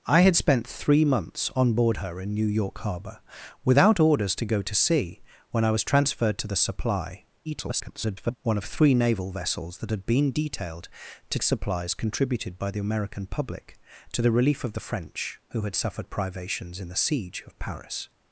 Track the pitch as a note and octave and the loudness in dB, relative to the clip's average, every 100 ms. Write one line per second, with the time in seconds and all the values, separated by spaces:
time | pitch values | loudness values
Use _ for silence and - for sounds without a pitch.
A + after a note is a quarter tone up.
0 | - D#3 F#3 E3+ - C3 - - - D3 | 6 6 8 6 4 2 0 -4 4 4
1 | D3+ B2+ E2 - - C3 B2+ A2+ A#2 A2 | 6 2 -2 -8 -4 2 4 4 2 0
2 | F#2+ F2+ F#2+ G#2 G#2+ G#2 G2 - G#2+ F2 | -4 -6 -4 0 0 2 -2 -4 -4 -4
3 | F#2+ - - - - - B2+ B2+ F#3+ G#3 | -8 -14 -18 -18 -18 -4 4 6 6 6
4 | D#3+ C#3 G2 - G#2+ G#2+ F#2+ G#2+ - E3 | 4 4 0 -2 0 0 0 -2 2 2
5 | F2 - - - _ A#2 A2+ A2 - C#3+ | 0 -8 -20 -20 _ 2 2 2 2 2
6 | C#3+ - A2 G#2 G2+ G2+ - - A#2+ G2 | 2 0 0 0 -4 -2 -2 -2 -2 -2
7 | E2 - _ _ D#3 D3+ - - - - | -4 -12 _ _ -10 -8 -6 -6 -8 -4
8 | A2+ F#2+ - B2+ A#2+ G#2 - - D3+ B2+ | -4 -2 -6 -4 -2 -2 -2 2 4 6
9 | A#2+ G2+ F#2+ F#2 F2 - E2 - G#2+ G#2+ | 4 0 -2 -6 -4 -6 -8 -8 -6 -4
10 | - B2 D3 C3+ D3+ - F2 E2 - - | 0 2 2 0 -4 -4 -8 -8 -14 -18
11 | - - _ A#2 - A#2 - F2+ F2 - | -18 -18 _ -4 0 0 0 -2 -4 -4
12 | A2 - C3 B2 - F2+ G2+ G2+ G2+ A2 | -4 -2 -2 -2 -4 -6 -4 -2 -2 -2
13 | G2+ - G2 - B2+ E2+ - - - - | -4 -6 -6 -4 -4 -8 -12 -20 -20 -20
14 | - - A#2 A#2 C3 C#3+ A#2+ G#2+ - G#2 | -10 0 2 4 2 0 -4 -6 -6 -8
15 | D#2+ - - - _ A#2 G2+ - G#2 - | -6 -8 -10 -12 _ -4 -4 -4 -4 -6
16 | F#2+ - F#2+ F#2 F2+ - F2 F2+ F2 F#2 | -6 -4 -4 -6 -8 -8 -8 -10 -6 -4
17 | - C#3+ F2+ - - _ - E2 - - | -2 -2 -4 -10 -14 _ -8 -8 -10 -12
18 | - _ _ | -12 _ _